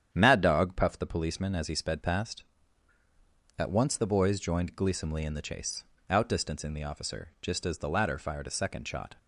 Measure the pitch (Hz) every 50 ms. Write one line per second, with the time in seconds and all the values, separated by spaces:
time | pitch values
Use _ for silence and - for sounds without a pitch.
0 | _ _ _ 82 101 127 139 101 87 87 76 78 95 90 - - 95 85 - -
1 | - - - 85 80 82 - - 95 95 98 85 78 - 80 - - 80 80 73
2 | - 87 87 95 110 - - - - _ _ _ _ _ _ _ _ _ _ _
3 | _ _ _ _ _ _ _ _ _ _ _ - 82 - 90 107 131 151 - -
4 | 117 92 104 98 92 98 101 101 - - 85 87 87 87 - - 95 95 90 -
5 | - 78 78 78 78 76 76 73 - - - - - - - - - _ _ _
6 | _ - 90 104 - - 101 87 - - 78 - - 76 78 76 73 73 71 -
7 | - - - - - - _ _ - - 92 - - 90 80 - - 73 80 101
8 | 110 85 67 - - 85 76 71 71 69 - - 95 - - 57 - - - 67
9 | 50 - - - _